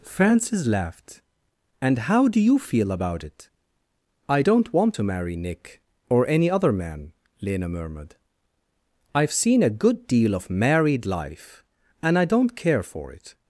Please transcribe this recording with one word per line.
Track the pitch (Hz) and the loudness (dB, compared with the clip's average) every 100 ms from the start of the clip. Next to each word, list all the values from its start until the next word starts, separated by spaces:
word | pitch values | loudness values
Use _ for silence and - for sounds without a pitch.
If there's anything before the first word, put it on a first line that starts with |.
Frances | - - 196 233 - 202 | -14 0 4 4 0 -2
laughed. | 127 101 85 - - - _ _ _ _ _ _ | 0 0 -2 -10 -20 -20 _ _ _ _ _ _
"And | 131 127 | -2 0
how | 117 226 269 | 0 2 4
do | 220 | 4
you | 214 269 | 4 2
feel | - 117 98 | 0 -2 0
about | 92 90 85 | -2 -4 -6
it?" | 78 _ - _ _ _ _ _ _ _ - | -12 _ -20 _ _ _ _ _ _ _ -2
"I | 143 | 0
don't | 143 233 226 | 4 2 2
want | 160 220 | 0 0
to | - | 0
marry | 101 92 87 85 | -4 -4 -6 -6
Nick, | 87 87 - - _ _ _ | -8 -10 -16 -20 _ _ _
or | 123 123 | 0 2
any | 156 170 | 0 0
other | 190 180 | 2 0
man," | 98 82 76 76 _ _ _ | 0 -4 -12 -16 _ _ _
Lena | 98 95 87 | -6 -4 -4
murmured. | 87 80 78 73 _ _ _ _ _ _ _ _ _ _ | -6 -8 -12 -16 _ _ _ _ _ _ _ _ _ _
"I've | 143 151 | 0 0
seen | - 233 247 | 0 2 4
a | 147 | 2
good | 110 220 247 - | 2 0 0 0
deal | 120 110 | 2 2
of | 92 - | 0 -4
married | 92 120 160 151 135 98 | -2 2 2 2 0 -4
life, | 90 71 78 - - _ _ _ _ | -6 -8 -14 -20 -20 _ _ _ _
and | 165 175 | 0 0
I | |
don't | 175 233 247 - | 2 2 0 -2
care | 170 131 | -2 0
for | 90 80 67 | -2 -12 -14
it. | 69 - _ | -16 -20 _